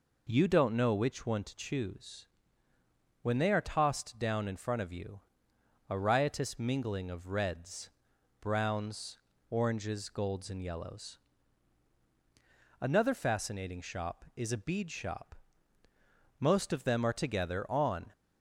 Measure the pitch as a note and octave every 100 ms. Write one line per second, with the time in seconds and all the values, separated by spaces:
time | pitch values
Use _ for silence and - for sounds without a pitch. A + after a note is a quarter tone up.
0 | _ _ - A#2 F#3 F3 B2 A#2 B2 G2+
1 | B2 - - A2 G2 - - C#3+ G2 -
2 | - - - _ _ _ _ _ _ _
3 | _ _ A#2+ B2 F3+ G3 - - D3+ C3
4 | - A2+ A2+ G#2+ G2+ F#2 - A#2+ F2+ F2+
5 | F#2 G2 _ _ _ _ _ _ - G2
6 | G2+ B2+ D3 - C3 - A#2 C3+ A#2 G2
7 | F2+ F2 F#2 G2+ G2 E2 E2+ - - _
8 | _ _ _ _ G#2 G#2+ A2 G#2+ G#2 G#2
9 | - - _ _ _ A#2 A#2 A2+ G#2 G#2+
10 | G2+ - G2+ F#2+ - F#2+ F2+ E2 F#2 G#2
11 | - - _ _ _ _ _ _ _ _
12 | _ _ _ _ _ _ _ _ B2+ F3+
13 | A#3 C4 C3 G#2+ - G2 F#2+ F2+ - F#2+
14 | E2+ - - - A2+ A#2 - F#3+ F3 -
15 | F#2+ E2 - - - _ _ _ _ _
16 | _ _ _ _ C3+ G3 - D3 - A#2+
17 | A#2 - D3 G#2 F2 F2+ - C3+ C#3+ F2
18 | F2 _ _ _